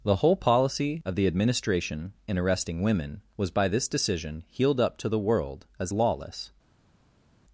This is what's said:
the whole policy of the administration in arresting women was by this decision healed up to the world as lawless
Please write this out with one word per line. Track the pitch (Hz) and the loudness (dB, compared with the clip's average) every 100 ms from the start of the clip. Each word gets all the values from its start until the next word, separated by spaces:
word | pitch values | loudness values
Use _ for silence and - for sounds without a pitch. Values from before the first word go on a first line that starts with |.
the | 104 | 2
whole | 98 151 | 4 4
policy | 185 - 120 131 - 147 160 | 4 4 4 2 -2 -4 -4
of | 95 | -4
the | 92 95 | 2 2
administration | 85 110 123 - 90 - 78 87 - - | 4 2 2 0 0 -2 -8 -8 -12 -4
in | 92 | 0
arresting | 90 92 - 82 | 0 0 -2 -2
women | 104 101 71 85 _ - | 0 0 -2 -10 _ -4
was | 95 | -2
by | 101 98 | 0 2
this | 107 - | 0 -2
decision | 143 - 85 78 78 - | -2 -2 -2 -4 -10 -12
healed | - 135 131 | -2 0 2
up | 107 - | 0 -2
to | 110 | -2
the | 110 | -2
world | 101 110 69 67 - _ | 0 0 -2 -10 -18 _
as | 92 | -4
lawless | 101 117 76 - - - _ _ _ _ _ _ _ _ _ _ | 0 0 -2 -8 -14 -18 _ _ _ _ _ _ _ _ _ _